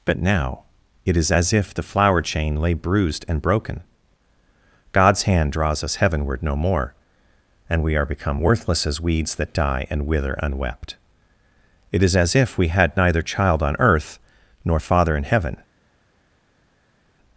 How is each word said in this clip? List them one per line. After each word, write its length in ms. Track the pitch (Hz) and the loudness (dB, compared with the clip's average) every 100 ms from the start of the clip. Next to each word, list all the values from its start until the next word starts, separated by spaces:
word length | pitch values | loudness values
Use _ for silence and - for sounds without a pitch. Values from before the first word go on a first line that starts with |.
But 140 | - 82 | -2 0
now 420 | 90 101 65 - _ _ _ _ | 0 0 -2 -6 _ _ _ _
it 120 | - 85 | 0 0
is 140 | 82 | 2
as 220 | 107 90 | 2 2
if 200 | 110 95 | 0 0
the 100 | - | -8
flower 380 | 82 98 101 90 | -4 2 2 2
chain 380 | - 80 78 76 | 0 -4 -2 0
lay 140 | 85 | 0
bruised 520 | 82 85 101 87 76 - | -2 0 0 0 -4 -4
and 140 | 78 | -2
broken. 400 | 80 107 - - - _ _ _ _ _ _ _ _ _ _ | 0 -2 -2 -12 -14 _ _ _ _ _ _ _ _ _ _
God's 300 | 98 95 98 | 4 4 4
hand 280 | - 90 73 | 2 2 2
draws 320 | 78 78 76 | 0 -2 -2
us 120 | 71 | -6
heavenward 480 | - 98 80 69 64 | 0 0 0 -4 -4
no 120 | 76 | -4
more, 380 | 71 85 85 58 _ _ _ _ _ _ _ _ | -2 0 0 -4 _ _ _ _ _ _ _ _
and 120 | 82 | -2
we 140 | 78 | 0
are 100 | 78 | 0
become 360 | 71 73 - 71 | -2 -4 -4 0
worthless 480 | 82 82 - 82 80 | 2 2 0 -2 -2
as 140 | 73 | -4
weeds 340 | 85 80 76 | -2 -2 -2
that 180 | - 76 | -6 -6
die 340 | - 71 65 - | -2 -2 -4 -4
and 180 | 73 73 | -6 -2
wither 300 | 78 69 64 | -2 -2 -4
unwept. 540 | 73 67 64 - - - _ _ _ _ _ _ _ _ _ | -6 -4 -6 -8 -18 -20 _ _ _ _ _ _ _ _ _
It 120 | 98 | 0
is 120 | 92 | 2
as 200 | 90 87 | 4 2
if 220 | 135 127 - | 2 0 0
we 120 | 85 | 0
had 260 | 95 85 | 2 2
neither 260 | - 90 82 | 2 2 2
child 420 | 82 - 95 80 | -2 0 0 2
on 120 | 73 - | 0 2
earth 400 | 123 78 - - _ _ _ _ | 2 2 -2 -18 _ _ _ _
nor 160 | 90 80 | -2 -2
Father 360 | - 87 82 | 2 2 2
in 80 | 76 | 0
heaven. 340 | 71 117 78 - _ _ _ _ _ _ _ _ _ _ _ _ _ _ _ _ _ | 0 -2 -2 -10 _ _ _ _ _ _ _ _ _ _ _ _ _ _ _ _ _